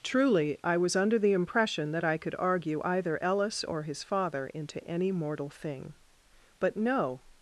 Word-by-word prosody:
Truly 200 - +3
I 175 0 +3
was 180 +2 +2
under 210 +5 +4
the 205 -2 +5
impression 180 -4 +1
that 165 +1 -2
I 160 -1 +3
could - - -6
argue 170 -5 0
either 180 -3 -1
Ellis 200 +4 +1
or 155 - -4
his 145 -2 -7
father 175 -9 -2
into 155 0 -9
any 180 +3 -1
mortal 150 -5 -4
thing. 150 +1 -10 0.7
But 185 +1 0
no! 215 - 0
175 Hz, 170 wpm, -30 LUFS, 155-195 Hz, 0.7 s, the